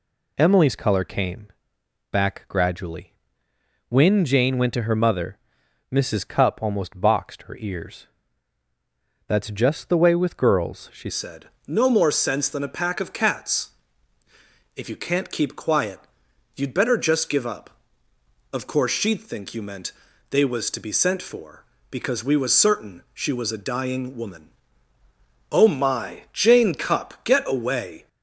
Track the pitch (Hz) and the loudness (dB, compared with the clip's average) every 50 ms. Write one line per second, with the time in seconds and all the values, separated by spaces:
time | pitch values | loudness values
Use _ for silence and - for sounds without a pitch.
0 | _ _ _ _ _ _ _ - 147 180 196 190 160 135 - - - 107 98 95 | _ _ _ _ _ _ _ 2 4 6 6 6 6 4 2 0 0 2 2 2
1 | 95 - - 101 98 92 - - 104 - _ _ _ _ _ _ _ _ _ _ | 0 -2 -2 -2 -2 -2 -4 -10 -14 -20 _ _ _ _ _ _ _ _ _ _
2 | _ _ - 101 98 98 - - - _ - 95 90 90 90 - 90 85 80 - | _ _ 0 0 0 0 -2 -6 -18 _ 0 2 2 2 0 -4 -8 -8 -8 -10
3 | - _ _ _ _ _ _ _ _ _ _ _ _ _ _ _ _ _ 120 131 | -12 _ _ _ _ _ _ _ _ _ _ _ _ _ _ _ _ _ 4 6
4 | 147 185 208 208 175 123 131 131 123 131 131 127 123 123 - 127 107 113 110 110 | 6 6 6 4 2 4 4 2 2 2 2 0 0 0 0 -2 0 0 2 4
5 | 113 113 101 92 85 - 98 _ _ _ _ _ _ _ _ _ _ _ 127 135 | 4 2 2 0 -4 -6 -8 _ _ _ _ _ _ _ _ _ _ _ -2 -2
6 | 131 - 113 101 - _ - - 131 107 - - 117 107 101 101 92 - - 92 | 0 0 -2 -4 -4 _ 2 4 4 4 2 -2 -4 -4 -2 -2 -6 -6 -6 0
7 | 92 107 110 - - - - - - - - - 110 101 92 85 82 - - - | 2 2 2 2 -2 -8 -20 -20 -16 -16 -12 -8 -6 -6 -6 -6 -8 -10 -16 -20
8 | - _ _ _ _ _ _ _ _ _ _ _ _ _ _ _ _ _ _ _ | -20 _ _ _ _ _ _ _ _ _ _ _ _ _ _ _ _ _ _ _
9 | _ _ _ _ _ _ 107 104 - - 104 101 113 135 160 - - _ 180 165 | _ _ _ _ _ _ -2 -2 -2 -4 -2 2 2 2 2 -2 -2 _ 2 4
10 | 170 175 170 175 180 170 - - 127 117 101 90 85 95 - - - - - - | 4 4 4 2 0 -2 -2 2 2 4 4 4 0 -2 -8 -12 -18 -20 -20 -10
11 | - 104 - - - 90 82 80 - - _ _ _ - 151 202 254 262 247 208 | -10 -8 -8 -8 -10 -10 -14 -16 -20 -20 _ _ _ -4 0 2 2 4 4 4
12 | 175 151 143 - - 160 135 143 135 - - 143 143 131 - - 175 175 175 - | 4 4 2 0 -2 0 -2 -2 -2 -4 -4 -6 -8 -6 -6 -4 -4 -4 -2 -4
13 | 185 156 - - 220 208 147 - - - - - - - _ _ _ _ _ _ | -6 -8 -4 0 0 0 0 -2 -6 -6 -6 -6 -6 -10 _ _ _ _ _ _
14 | _ _ _ _ _ _ _ _ _ _ _ _ _ _ _ - 123 - 110 - | _ _ _ _ _ _ _ _ _ _ _ _ _ _ _ -14 -10 -10 -10 -10
15 | - - 175 185 180 - - - 151 131 - - - - 156 147 120 104 95 - | -4 -4 -2 -4 -2 -6 -2 -2 -2 -2 -2 -6 -2 0 0 0 0 -2 -8 -12
16 | _ _ _ _ _ _ _ _ _ _ _ - 139 135 - 175 226 240 247 180 | _ _ _ _ _ _ _ _ _ _ _ -6 -6 -2 0 0 2 2 2 0
17 | 139 156 160 156 - - 147 139 117 120 101 82 - - _ _ _ _ _ _ | 2 0 0 0 -2 -2 -4 -4 -4 -4 -10 -10 -16 -20 _ _ _ _ _ _
18 | _ _ _ _ _ _ _ _ _ _ - 127 - - - 151 131 120 - - | _ _ _ _ _ _ _ _ _ _ -8 -8 -8 -2 0 0 0 0 -2 -2
19 | - 220 220 - - - 123 107 98 - - 113 104 101 101 95 92 - _ _ | 0 -2 -2 -2 -4 -10 -10 -10 -10 -10 -10 -8 -8 -8 -10 -10 -12 -14 _ _
20 | _ _ _ _ _ _ - 139 143 131 123 117 110 - - 113 98 107 95 - | _ _ _ _ _ _ 0 2 2 2 0 -4 -6 -6 -8 -8 -10 -6 -4 0
21 | - 180 190 180 - - - 92 80 76 82 - _ _ _ _ _ _ - 123 | 0 0 -2 -2 -8 -12 -12 -12 -12 -16 -20 -20 _ _ _ _ _ _ -10 -6
22 | - - 127 113 113 135 147 147 135 120 - - - 208 208 208 120 101 90 87 | -4 -4 -4 -4 0 0 0 0 2 0 0 2 2 0 0 -2 -6 -16 -18 -18
23 | _ _ _ - - 147 135 120 120 107 117 104 98 131 123 127 131 127 127 131 | _ _ _ -8 -6 -4 -4 -4 -4 -6 -6 -8 -6 -6 -6 -4 -4 -4 -4 -6
24 | 127 127 135 117 117 101 90 80 78 - _ _ _ _ _ _ _ _ _ _ | -6 -8 -8 -10 -10 -10 -10 -14 -20 -20 _ _ _ _ _ _ _ _ _ _
25 | _ _ _ _ _ _ _ _ _ _ - 165 214 214 156 131 139 135 131 117 | _ _ _ _ _ _ _ _ _ _ 4 6 6 6 4 2 0 0 0 -2
26 | 104 92 - - - _ _ - - 214 240 247 233 196 151 - - - 170 117 | -4 -8 -12 -16 -20 _ _ 2 6 6 6 6 6 2 0 -2 0 0 0 -2
27 | - - - _ _ - 254 277 - - 135 123 113 123 135 123 101 90 80 - | -2 -8 -18 _ _ 2 2 2 2 -2 -2 -2 0 -2 -2 -2 -4 -8 -14 -18
28 | _ _ _ _ | _ _ _ _